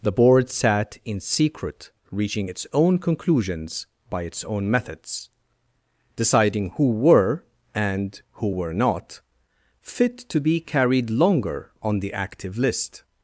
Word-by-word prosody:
The 105 - +1
board 125 +5 +6
sat 105 -5 +1
in 105 -4 -5
secret, 155 +10 -2 0.2
reaching 105 0 -3
its 90 - -7
own 175 +5 +4
conclusions 115 - -1 0.2
by 90 -1 -4
its 85 - -7
own 105 -1 -3
methods; 125 -1 -3 0.9
deciding 105 -4 +3
who 140 -5 +4
were, 150 +6 +5 0.3
and 100 -1 -2
who 105 -3 -3
were 90 -4 -4
not, - - -1 0.6
fit 245 0 -1
to 155 - +1
be 160 +3 +1
carried 130 -6 +2
longer 165 - +1
on 105 -2 -1
the 100 +1 -6
active 95 0 -7
list. 135 +2 -1
110 Hz, 130 wpm, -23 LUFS, 100-140 Hz, 0.9 s, board